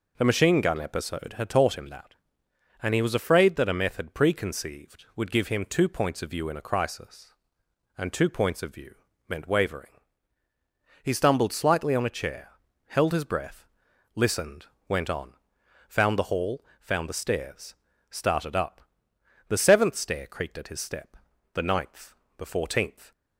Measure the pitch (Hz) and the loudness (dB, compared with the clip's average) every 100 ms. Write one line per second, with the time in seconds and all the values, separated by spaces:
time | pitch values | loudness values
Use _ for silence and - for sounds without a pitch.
0 | _ _ 123 - 165 170 90 78 76 82 | _ _ 2 6 4 4 2 -2 -4 -6
1 | - - - - 110 131 135 - 71 69 | -6 -8 -10 -8 0 4 4 0 -12 -16
2 | - _ _ _ _ _ _ _ 110 113 | -18 _ _ _ _ _ _ _ 0 2
3 | 117 113 - 170 190 160 107 90 95 - | 2 -2 4 6 6 4 0 2 -2 -2
4 | 80 - 151 165 98 80 78 71 - - | -12 2 2 2 -6 -6 -8 -12 -18 -20
5 | - - 104 117 101 107 95 - 180 - | -18 -8 -2 -2 0 -4 -2 0 0 0
6 | 95 - 80 85 78 76 - 101 82 - | -2 -2 -8 -6 -6 -8 -4 -2 -2 -6
7 | - - - _ _ _ _ _ _ - | -18 -20 -20 _ _ _ _ _ _ -8
8 | 92 - 165 - 98 85 78 - 69 - | -8 0 0 2 0 0 -10 -12 -20 -20
9 | _ _ _ 85 80 101 90 76 - _ | _ _ _ -8 0 2 2 -2 -16 _
10 | _ _ _ _ _ _ _ _ _ _ | _ _ _ _ _ _ _ _ _ _
11 | - 127 147 135 110 - 151 160 151 127 | -4 2 4 4 0 2 2 2 2 0
12 | 120 - 85 67 - _ _ _ _ - | 0 -4 -6 -6 -18 _ _ _ _ 2
13 | 160 170 143 78 69 - _ _ _ _ | 2 2 -2 -4 -6 -16 _ _ _ _
14 | _ 107 117 - 78 67 - _ _ 95 | _ 0 0 0 -8 -14 -20 _ _ -2
15 | 82 78 65 _ _ _ _ _ _ - | 0 -4 -6 _ _ _ _ _ _ 2
16 | 107 104 92 95 90 131 _ _ - 92 | 4 2 0 -2 -2 -6 _ _ -4 -4
17 | 82 - - 95 67 - - _ _ _ | -2 -6 -2 -2 -4 -14 -20 _ _ _
18 | _ - 101 78 76 92 82 _ _ _ | _ -4 0 0 -2 -4 -4 _ _ _
19 | _ _ _ _ _ 104 - 208 208 - | _ _ _ _ _ 2 6 6 6 -2
20 | - 76 67 - 85 - - - - 76 | -6 -6 -8 -8 -8 -8 -12 -10 -8 -10
21 | - - _ _ _ - 90 95 69 - | -10 -20 _ _ _ -4 0 -2 -2 -18
22 | - _ _ - 90 92 80 123 85 _ | -20 _ _ -16 -6 -4 -2 -2 -2 _
23 | - _ _ | -20 _ _